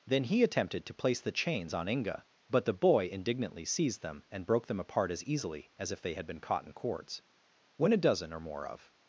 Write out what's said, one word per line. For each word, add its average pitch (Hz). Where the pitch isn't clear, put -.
Then 135
he 208
attempted 104
to -
place -
the 110
chains 107
on 87
Inga, 110
but 127
the 110
boy 110
indignantly 95
seized 135
them 76
and 95
broke 117
them 104
apart 90
as 85
easily 87
as 95
if 95
they 87
had 80
been -
cotton 76
cords. -
When 180
a 233
dozen 98
or 80
more 76
of -